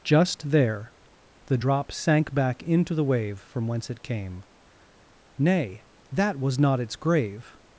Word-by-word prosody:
Just 155 -1 +3
there 120 -7 +2 0.5
the 130 - +1
drop 135 +3 0
sank 155 -4 +2
back 130 -3 0
into 170 +1 +2
the 155 -1 +1
wave 115 -7 -1
From 115 +2 -6
whence 115 -1 -4
it 120 -2 -9
came. 95 -5 -8 0.9
Nay, 135 - +1 0.3
that 195 0 0
was 135 0 -1
not 135 -3 +4
its 120 +1 -5
grave! 125 -10 -1
135 Hz, 145 wpm, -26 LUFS, 115-155 Hz, 0.9 s, not